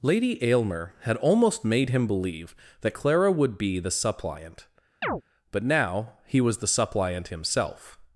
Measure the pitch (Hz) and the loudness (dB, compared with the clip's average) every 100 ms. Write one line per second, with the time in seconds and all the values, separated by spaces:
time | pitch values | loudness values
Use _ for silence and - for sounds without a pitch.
0 | 127 214 247 - 120 123 107 82 85 - | 2 2 0 0 2 2 2 -4 -10 -10
1 | 117 113 143 220 226 - 110 117 131 127 | -4 0 4 6 4 2 0 2 2 0
2 | 113 98 92 82 85 - - _ 113 - | 2 0 -2 -6 -14 -18 -20 _ -6 -2
3 | 143 165 196 175 135 98 101 92 90 - | 0 4 4 4 0 0 -2 -2 -2 -2
4 | 110 - 85 76 80 82 - _ _ _ | -2 -4 -8 -10 -16 -20 -20 _ _ _
5 | - 247 _ _ _ 101 120 147 101 95 | -8 -8 _ _ _ -4 0 0 0 -4
6 | 113 - _ 135 120 107 - - 110 107 | -6 -16 _ 2 2 0 -2 0 0 0
7 | 92 90 90 82 80 131 87 - - - | -2 -4 -8 -8 -4 -2 -4 -8 -20 -20
8 | - | -20